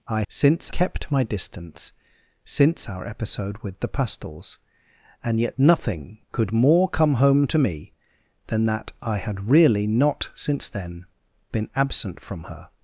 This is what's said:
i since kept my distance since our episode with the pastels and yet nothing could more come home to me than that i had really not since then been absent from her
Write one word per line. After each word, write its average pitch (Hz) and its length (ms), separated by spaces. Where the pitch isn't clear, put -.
i 110 200
since - 460
kept - 400
my 135 120
distance 87 680
since - 460
our 92 160
episode 104 540
with 95 200
the - 80
pastels 92 720
and 113 160
yet 117 200
nothing 107 600
could 104 200
more 151 360
come 151 280
home 139 320
to 160 100
me 87 340
than 113 180
that 110 260
i 110 160
had 101 320
really 123 360
not 127 480
since - 360
then 87 360
been 110 240
absent 131 440
from 85 240
her 80 260